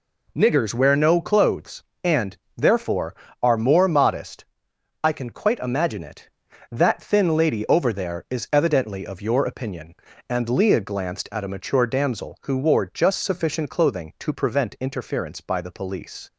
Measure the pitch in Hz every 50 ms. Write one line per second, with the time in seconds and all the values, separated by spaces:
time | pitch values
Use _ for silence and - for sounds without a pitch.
0 | _ _ _ _ _ _ _ 139 190 233 165 143 117 101 - 120 131 139 139 147
1 | 151 156 175 175 175 - 208 208 175 120 98 78 - - - - _ _ _ _
2 | - 175 165 127 104 95 - _ _ _ _ - 123 175 226 226 - - 104 92
3 | 82 82 - - - - - _ - 123 117 110 113 127 151 175 185 185 156 147
4 | 135 117 92 76 - - - - - _ _ _ _ _ _ _ _ _ _ _
5 | - 160 156 - 135 120 - - - 208 240 - - 123 120 139 165 165 113 95
6 | 80 73 - - - _ _ _ _ _ - - - _ 117 117 160 196 - -
7 | - - - 208 196 170 156 156 165 160 120 104 107 - 143 170 151 123 101 98
8 | 92 87 87 85 - _ - 117 - _ - 147 156 165 147 135 120 110 98 98
9 | 92 - 95 92 98 107 117 131 - 131 - - 131 107 92 82 78 82 - _
10 | _ - - - _ _ 123 123 120 110 123 151 214 226 165 120 98 - 101 98
11 | 92 90 92 - - - 104 107 98 98 98 92 - - - 131 123 113 120 135
12 | 143 139 117 - - 76 73 _ - - 135 131 135 160 143 113 101 90 _ -
13 | 160 190 190 - - - 180 175 - 156 - - 156 - - - 165 147 101 92
14 | 80 78 - _ - - 143 - - 120 110 143 123 101 - _ 131 135 - 135
15 | 117 - 147 123 90 78 80 - _ - 92 90 85 90 - - 98 92 95 87
16 | - - - - - - _